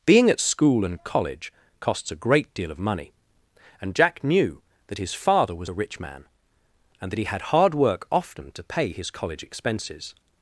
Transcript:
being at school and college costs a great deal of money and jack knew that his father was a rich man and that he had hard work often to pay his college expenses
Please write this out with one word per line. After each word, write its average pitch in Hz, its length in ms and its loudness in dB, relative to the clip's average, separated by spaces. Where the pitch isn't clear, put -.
being 233 240 8
at - 100 2
school 131 440 2
and 87 200 -4
college 80 500 -4
costs - 320 -4
a 80 40 -8
great 127 380 0
deal 85 180 -6
of 76 80 -10
money 92 340 -4
and 95 160 -8
jack 170 280 2
knew 143 380 0
that - 100 -10
his 92 160 -6
father 170 420 0
was 87 140 -8
a 90 60 -8
rich 104 260 -6
man 69 240 -14
and 95 100 -8
that 107 60 -4
he 107 80 -4
had 101 160 -6
hard 170 320 2
work 127 360 0
often 143 420 -4
to - 120 -16
pay 127 280 -4
his 87 180 -10
college 80 340 -8
expenses - 720 -8